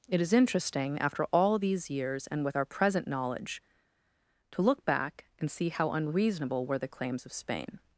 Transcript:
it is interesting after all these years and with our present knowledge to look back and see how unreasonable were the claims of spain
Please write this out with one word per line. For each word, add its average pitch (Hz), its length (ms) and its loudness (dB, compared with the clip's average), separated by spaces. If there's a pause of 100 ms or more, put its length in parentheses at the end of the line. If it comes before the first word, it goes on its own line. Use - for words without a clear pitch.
it 185 100 2
is 170 140 2
interesting 151 640 2
after 143 280 0
all 202 340 4
these 190 300 0
years 135 380 -4
and 151 160 -2
with 139 140 0
our 139 100 2
present 196 420 2
knowledge 131 540 -4 (920)
to - 100 -2
look 262 220 2
back 139 400 -2 (140)
and 156 120 -2
see 170 200 -2
how 160 220 0
unreasonable 151 760 0
were 139 120 -2
the 135 100 -4
claims 127 360 -6
of - 80 -14
spain - 480 -8 (180)